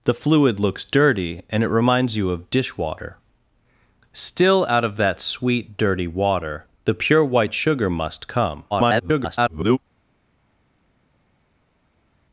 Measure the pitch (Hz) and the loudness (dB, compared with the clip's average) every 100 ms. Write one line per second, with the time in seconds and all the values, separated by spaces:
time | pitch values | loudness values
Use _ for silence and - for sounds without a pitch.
0 | - 120 147 156 139 101 101 - - 139 | 0 0 2 4 4 2 -2 -2 -2 2
1 | 147 104 87 82 - 110 110 113 120 123 | 4 2 -4 -8 -6 -2 0 2 2 2
2 | 127 107 95 87 90 131 127 - 80 - | 0 0 -2 -2 -2 -2 -2 -6 -6 -6
3 | - - _ _ _ _ _ _ _ _ | -14 -16 _ _ _ _ _ _ _ _
4 | _ - - - 185 190 156 120 113 101 | _ -8 -6 0 2 2 2 0 0 0
5 | 101 85 - - 123 123 - 104 104 92 | -2 0 -4 -2 -2 -2 -4 -2 0 0
6 | 87 85 101 92 78 73 - _ - - | -2 -2 0 0 -4 -10 -14 _ -4 -2
7 | - 151 143 123 107 - 156 143 98 85 | 2 2 4 2 0 -2 -2 0 0 -2
8 | 80 - - 127 101 76 - 101 120 110 | -4 -8 -6 -4 -4 -6 -4 0 2 0
9 | 92 151 85 - 120 78 95 127 _ _ | 0 -2 -2 -2 -2 0 0 0 _ _
10 | _ _ _ _ _ _ _ _ _ _ | _ _ _ _ _ _ _ _ _ _
11 | _ _ _ _ _ _ _ _ _ _ | _ _ _ _ _ _ _ _ _ _
12 | _ _ _ | _ _ _